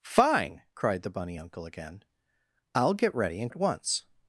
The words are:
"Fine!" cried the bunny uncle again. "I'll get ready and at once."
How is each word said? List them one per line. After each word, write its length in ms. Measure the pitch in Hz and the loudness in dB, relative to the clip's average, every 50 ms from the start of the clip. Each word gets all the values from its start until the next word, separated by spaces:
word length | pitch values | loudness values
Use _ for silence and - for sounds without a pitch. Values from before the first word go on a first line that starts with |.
"Fine!" 600 | _ - - - 254 302 302 165 90 73 87 - _ _ _ | _ 4 6 6 6 6 4 2 0 -2 -8 -14 _ _ _
cried 300 | - - 113 98 92 - | -2 0 0 0 0 -4
the 80 | 104 | -6
bunny 260 | 90 101 90 87 87 | -6 -6 -6 -6 -8
uncle 300 | 80 80 85 - 87 82 | -10 -10 -12 -12 -12 -12
again. 380 | 82 - 87 80 78 85 104 _ _ _ _ _ _ _ _ _ _ _ _ _ _ _ | -10 -12 -12 -12 -12 -14 -16 _ _ _ _ _ _ _ _ _ _ _ _ _ _ _
"I'll 200 | 127 123 156 202 | 2 2 2 2
get 200 | 202 240 208 - | 2 0 0 2
ready 280 | 123 104 85 82 95 | 0 0 0 -2 -4
and 80 | 117 | -6
at 80 | 117 - | -6 -4
once." 480 | 165 196 190 127 - - - - - - _ _ _ _ | 0 0 0 0 -2 -4 -6 -6 -6 -6 _ _ _ _